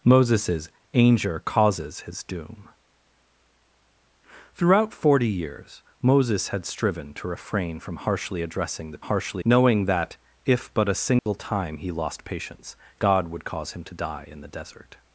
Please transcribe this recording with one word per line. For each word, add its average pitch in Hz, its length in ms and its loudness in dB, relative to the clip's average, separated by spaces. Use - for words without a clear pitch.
MOSES' 117 680 4
ANGER 117 440 4
CAUSES 92 680 0
HIS - 160 -12
DOOM 92 460 -12
Throughout 202 400 4
forty 139 320 4
years 85 560 -6
Moses 123 460 4
had 95 180 -6
striven 76 480 -4
to - 140 -10
refrain 87 520 -6
from 85 180 -10
harshly 98 440 -4
addressing 82 480 -6
the 73 160 -14
harshly, 95 440 -4
knowing 120 400 4
that 90 320 -2
if - 280 0
but 104 160 2
a 95 120 -2
single 120 320 0
time 90 440 -6
he 90 140 -6
lost 80 340 -6
patience, - 500 -12
God 95 300 2
would 82 160 -10
cause 78 260 -8
him 87 140 -12
to 90 100 -16
die 80 340 -8
in 76 140 -16
the 73 80 -16
desert. - 480 -16